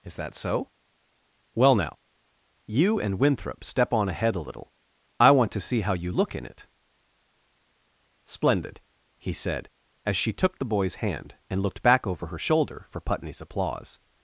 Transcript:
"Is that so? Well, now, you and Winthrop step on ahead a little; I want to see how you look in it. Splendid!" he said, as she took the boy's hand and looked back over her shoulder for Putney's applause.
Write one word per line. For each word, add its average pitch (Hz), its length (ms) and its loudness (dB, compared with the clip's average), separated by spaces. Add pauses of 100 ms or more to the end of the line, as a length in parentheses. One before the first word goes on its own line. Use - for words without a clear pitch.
"Is 87 120 -12
that 78 180 -8
so? 107 380 -4 (800)
Well, 127 220 6
now, 85 200 -2 (680)
you 175 340 2
and 98 200 -2
Winthrop 135 440 0
step - 300 0
on 104 160 2
ahead 110 260 0
a 87 60 -2
little; 58 300 -12 (480)
I 127 120 10
want 127 200 4
to 101 100 -4
see 117 200 0
how 98 120 0
you 90 180 -2
look 170 260 0
in 64 100 -6
it. - 220 -16 (1600)
Splendid!" - 560 -2 (380)
he 90 160 -4
said, - 340 -4 (380)
as 101 100 0
she - 160 -2
took - 260 -2
the 117 140 -4
boy's 98 240 0
hand 82 400 -6 (140)
and 95 120 -2
looked 95 200 -4
back 123 260 4
over 87 200 -6
her 85 100 -8
shoulder - 520 -2
for - 120 -10
Putney's - 400 -4
applause. 82 580 -6 (240)